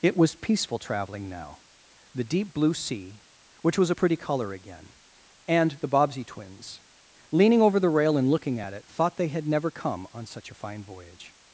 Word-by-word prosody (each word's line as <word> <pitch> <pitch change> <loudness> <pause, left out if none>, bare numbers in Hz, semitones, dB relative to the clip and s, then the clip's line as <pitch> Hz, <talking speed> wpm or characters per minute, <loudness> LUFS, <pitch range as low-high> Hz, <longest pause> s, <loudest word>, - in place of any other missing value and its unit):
It 180 +3 +2
was 165 -2 +5
peaceful 170 - -2
traveling 100 0 -7
now, 90 -1 -14 0.6
the 125 - -3
deep 180 - -3
blue 155 +2 +2
sea, 105 - -7 0.4
which 165 +3 +1
was 185 -2 +3
a - - +3
pretty 175 -2 +2
color 130 -10 -4
again, 95 -3 -18 0.5
and 165 -3 +2
the - - -4
Bobbsey 140 -2 +2
twins, 100 -2 -15 0.5
leaning 220 +7 +7
over 210 -2 +6
the 180 - +4
rail 155 -1 +3
and 135 0 +2
looking 140 -7 -1
at 100 -1 -9
it, 105 - -14
thought 170 +3 -1
they 175 -2 0
had 155 0 -6
never 150 +2 0
come 95 -8 -6
on 115 0 -12
such - - -14
a - - -19
fine 105 -1 -12
voyage. 90 -3 -19
145 Hz, 190 wpm, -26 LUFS, 105-165 Hz, 0.6 s, leaning